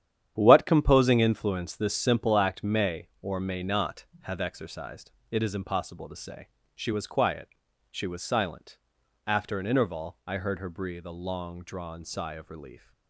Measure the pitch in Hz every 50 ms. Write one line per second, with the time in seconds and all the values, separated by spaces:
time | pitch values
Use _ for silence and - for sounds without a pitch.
0 | _ _ _ _ _ _ _ - 104 113 135 151 - - 165 151 147 - 139 135
1 | 127 127 123 117 113 113 110 - - 104 95 90 87 - - _ 107 101 - -
2 | - 127 120 120 - 120 107 104 98 95 90 - - 101 107 110 104 92 82 80
3 | - _ _ _ - 98 95 92 95 95 92 92 90 95 101 104 92 73 - -
4 | - _ - - - 92 95 85 92 90 - - - 85 - - 73 57 58 -
5 | - - _ _ _ _ 113 110 110 107 95 101 90 - 98 92 - - 90 82
6 | 78 76 76 - - - - - - _ _ _ _ _ _ - - 117 107 104
7 | - - - 139 123 95 78 - - _ _ _ _ _ _ _ _ _ - -
8 | 107 92 87 87 - - 123 113 101 85 78 - _ - - _ _ _ _ _
9 | _ _ _ _ _ 107 107 104 - - 107 95 92 104 123 139 117 87 82 80
10 | 80 82 - _ _ - 95 98 92 104 98 87 95 90 82 - 95 90 87 87
11 | 82 85 85 87 90 92 92 90 87 87 87 87 87 - 95 92 87 82 82 85
12 | 82 - - 98 87 80 78 80 78 _ 80 80 71 65 60 - _ _ _ _
13 | _